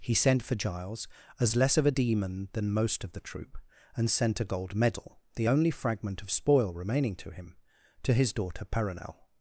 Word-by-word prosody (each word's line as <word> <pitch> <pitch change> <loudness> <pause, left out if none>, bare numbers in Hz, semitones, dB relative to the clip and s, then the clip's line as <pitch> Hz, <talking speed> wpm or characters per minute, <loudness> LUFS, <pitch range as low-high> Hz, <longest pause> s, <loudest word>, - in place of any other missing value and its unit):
He 120 - -1
sent 130 +1 +5
for 125 +2 -3
Giles, 95 +1 -5 0.3
as 115 -2 +3
less 130 +4 +5
of 155 - +4
a 145 - +6
demon 105 -8 -1
than 105 -2 -2
most 110 +1 0
of 95 - -9
the - - -11
troop, - - -12 0.4
and 115 0 +1
sent 115 -1 +2
a 115 - -1
gold 95 0 -5
medal, 115 +3 -1 0.2
the 115 0 0
only 155 +7 +4
fragment 110 - -4
of 100 -3 -11
spoil 115 -1 +3
remaining 105 +4 -1
to - - -13
him, 85 -2 -15 0.5
to 130 - +2
his 125 -3 +3
daughter 90 -5 -5
Perronel. 100 -4 -5
110 Hz, 200 wpm, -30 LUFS, 95-125 Hz, 0.5 s, a